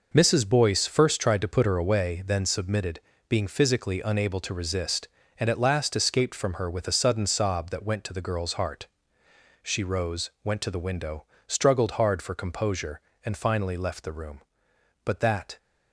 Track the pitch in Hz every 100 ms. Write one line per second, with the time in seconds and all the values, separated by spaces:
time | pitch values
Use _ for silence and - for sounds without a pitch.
0 | _ 139 175 160 101 123 113 95 - -
1 | 151 - 123 107 107 - 110 90 87 107
2 | 90 87 95 101 95 - 92 104 90 78
3 | _ _ _ 113 101 - 139 123 - 92
4 | 107 104 101 92 - 90 82 92 82 -
5 | - _ _ _ 117 113 127 147 - -
6 | - 131 127 - 101 87 90 87 90 -
7 | 127 110 101 - 104 90 85 90 98 107
8 | - 92 90 87 85 - 87 - - _
9 | _ _ _ _ _ _ - - 92 92
10 | 85 87 - _ 104 104 - 90 90 90
11 | 80 78 _ _ _ - 139 127 113 -
12 | 107 95 - 92 92 - 110 95 78 73
13 | _ _ 117 104 117 110 95 90 90 -
14 | - 80 76 76 _ _ _ _ _ _
15 | - 104 113 104 - - _ _ _